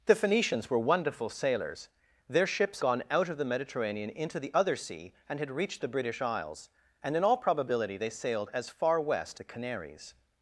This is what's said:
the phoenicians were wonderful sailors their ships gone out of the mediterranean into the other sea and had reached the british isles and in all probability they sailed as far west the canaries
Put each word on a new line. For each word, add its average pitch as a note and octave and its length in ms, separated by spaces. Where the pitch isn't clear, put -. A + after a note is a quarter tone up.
the G#3 80
phoenicians G3+ 520
were B2 120
wonderful C#3+ 500
sailors G#2+ 600
their E3 200
ships G3+ 340
gone B2 320
out F3 200
of D#3 80
the C#3+ 80
mediterranean A2+ 640
into D#3 280
the C3+ 160
other F3 220
sea F2+ 380
and C#3+ 100
had D3 100
reached E3+ 300
the C#3 80
british A#2+ 320
isles F#2+ 480
and D3 140
in E3+ 80
all A#3+ 140
probability B2 580
they A2 140
sailed A2 420
as B2 160
far E3 320
west C#3 400
the - 80
canaries G#2 680